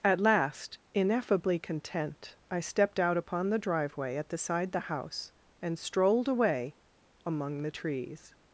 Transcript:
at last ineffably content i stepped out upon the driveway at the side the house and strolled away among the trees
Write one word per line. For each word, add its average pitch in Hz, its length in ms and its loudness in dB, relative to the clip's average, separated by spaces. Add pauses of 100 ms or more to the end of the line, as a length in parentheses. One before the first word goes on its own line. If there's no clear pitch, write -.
at 185 160 4
last 190 600 2 (160)
ineffably 196 640 2
content - 760 -6 (140)
i 180 100 -2
stepped 202 400 2
out 175 180 4
upon 175 320 -2
the 220 100 0
driveway 147 560 -2
at 151 140 -4
the 170 80 -4
side 175 340 -2
the 185 100 -2
house - 500 -8 (300)
and 165 160 -4
strolled 214 500 2
away 165 480 0 (500)
among 147 360 -2
the 151 100 -4
trees 143 640 -8 (200)